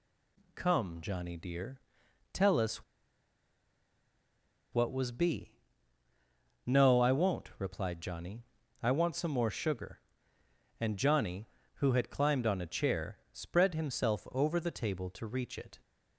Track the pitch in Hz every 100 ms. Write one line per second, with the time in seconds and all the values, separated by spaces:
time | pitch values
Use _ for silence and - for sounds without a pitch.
0 | _ _ _ _ _ - 180 160 95 82
1 | 92 92 87 85 87 85 110 135 _ _
2 | _ _ _ - 196 147 110 - - _
3 | _ _ _ _ _ _ _ _ _ _
4 | _ _ _ _ _ _ _ 120 120 131
5 | 123 120 175 107 87 _ _ _ _ _
6 | _ _ _ _ _ _ - 135 135 123
7 | 123 135 190 110 - - 95 - 92 85
8 | 92 85 87 117 - _ _ _ 117 139
9 | 170 - 165 135 117 - 156 127 85 -
10 | _ _ _ _ _ _ _ _ 113 98
11 | 135 151 98 90 110 _ _ - 139 123
12 | - - 147 143 110 95 85 - 143 90
13 | 82 - _ - - 175 185 160 156 -
14 | 120 107 - 127 151 170 165 - 110 92
15 | 92 - 110 127 123 - - - _ _
16 | _